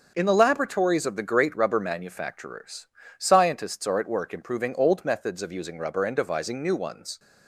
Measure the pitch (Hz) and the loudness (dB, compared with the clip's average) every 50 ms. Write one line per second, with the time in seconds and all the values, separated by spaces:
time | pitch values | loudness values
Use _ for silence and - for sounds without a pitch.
0 | _ _ _ 175 180 202 196 202 226 254 285 - 269 - - 202 185 180 175 156 | _ _ _ 0 2 4 6 6 6 6 4 0 -2 -2 0 0 2 2 2 2
1 | 131 135 101 104 107 98 113 120 139 156 - 104 110 104 117 110 98 90 85 87 | 0 -2 -4 -4 -4 2 4 4 4 2 2 0 2 2 2 0 0 -2 -4 -6
2 | 90 90 - - 85 67 - - - 67 58 - - - - - - _ _ - | -6 -12 -10 -8 -8 -8 -8 -12 -16 -16 -16 -16 -16 -16 -18 -18 -18 _ _ -20
3 | - - - _ - - 190 190 180 170 143 - 110 95 - - - 104 95 101 | -20 -20 -16 _ 4 6 6 6 6 4 0 -4 -8 -10 -8 -6 -2 0 0 0
4 | 113 113 113 101 85 - - 85 - - 123 117 120 123 127 131 131 156 185 180 | 0 0 -2 -4 -4 -6 -10 -12 -6 -6 -4 -4 -4 -4 0 2 4 4 4 2
5 | - - 117 - _ 113 90 87 98 85 92 92 80 82 82 80 82 78 80 95 | 0 -4 -4 -2 _ -6 -4 -4 -8 -8 -6 -8 -8 -8 -8 -6 -6 -4 -2 -2
6 | 98 107 131 139 127 87 82 78 78 - 120 131 143 180 190 123 90 76 58 50 | -2 0 0 -2 -2 -2 -4 -4 -4 -4 -8 -4 -2 -2 -2 -2 -4 -8 -8 -12
7 | - - - - _ _ _ _ _ | -14 -14 -16 -16 _ _ _ _ _